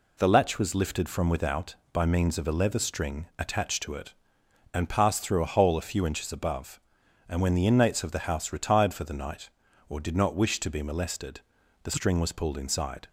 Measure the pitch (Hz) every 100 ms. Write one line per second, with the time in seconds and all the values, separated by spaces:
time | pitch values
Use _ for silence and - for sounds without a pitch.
0 | _ _ 95 117 127 - 98 95 95 -
1 | 87 - 87 82 73 73 - - _ 87
2 | 85 87 87 82 76 80 101 117 - -
3 | 76 71 82 - - - - - - 71
4 | - _ _ _ _ _ _ 87 87 -
5 | 107 - - 95 80 - 92 80 - 101
6 | 85 80 - - 85 67 - - _ _
7 | _ _ - 87 92 90 95 123 113 -
8 | 80 80 - 80 - 92 - 107 101 -
9 | 76 71 69 - - _ _ _ _ 76
10 | 76 85 98 87 110 - - 76 73 78
11 | 85 - 69 - _ _ _ _ - -
12 | 101 87 82 - 82 69 65 - 69 65
13 | -